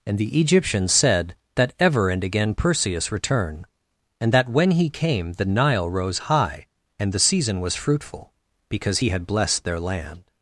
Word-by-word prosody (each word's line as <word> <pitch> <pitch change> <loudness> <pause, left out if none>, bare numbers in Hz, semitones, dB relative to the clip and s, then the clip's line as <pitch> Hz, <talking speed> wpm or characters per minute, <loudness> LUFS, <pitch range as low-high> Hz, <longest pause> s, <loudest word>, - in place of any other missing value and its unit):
And 100 0 -3
the 110 +8 -1
Egyptians 155 - +2
said 85 +1 +4 0.2
that 125 0 +2
ever 135 - +3
and 90 +1 -3
again 105 +2 -1
Perseus 105 - 0
return, 105 - -3 0.5
and 115 0 0
that 130 0 +4
when 155 +10 +3
he 170 -2 +2
came 140 - -3
the 100 +3 -4
Nile 110 -2 +1
rose 95 0 -3
high - - -1 0.3
and 100 -1 -3
the 100 - -3
season 135 - +3
was 90 -1 -3
fruitful 145 0 -4 0.4
because 100 -3 -2
he - - +1
had 90 -1 -4
blessed 105 +1 0
their 85 -1 -4
land. 85 -2 -8
100 Hz, 175 wpm, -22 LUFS, 90-135 Hz, 0.5 s, said